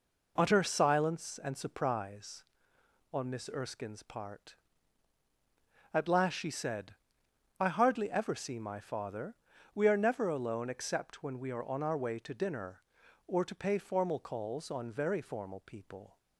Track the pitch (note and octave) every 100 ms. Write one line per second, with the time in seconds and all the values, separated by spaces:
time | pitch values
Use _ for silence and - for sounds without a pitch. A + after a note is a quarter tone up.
0 | _ _ _ - E3+ G#3 F3+ - D3 D3
1 | D#3 E3 - - C#3+ C3+ D#3+ - C#3+ A#2
2 | G2 G2+ - - _ _ _ _ _ _
3 | _ D3 B2+ B2+ - C#3+ B2+ - A2+ G#2+
4 | - A#2 G2+ G#2 - - _ _ _ _
5 | _ _ _ _ _ _ _ _ _ D#3+
6 | D#3 F3+ F#3 - E3 - C#3 A2 G2 -
7 | _ _ _ _ _ _ F#3 E3+ B3 A3+
8 | G#3 F#3+ A3 D3 - A#2 G#2 G2+ - A2+
9 | G2+ G#2 D#3+ - _ - - G3+ G#3 G#3
10 | G#3+ B3+ G3+ C#3+ A#2+ A2+ B2 B2+ - D#3
11 | - - D3 B2+ C3 A#2+ A#2+ C3+ D3+ D#3+
12 | B2 A2+ - A#2 G3 C3 F#2 F#2+ _ _
13 | - _ - F3+ F3 F#3 F#3+ G3+ - F#3
14 | F3+ D3 - A#2+ G#2+ C3 - C3+ A#2 A2+
15 | D3+ G3 - A#2 F#2+ F#2+ - A2 - F#2+
16 | G#2 _ _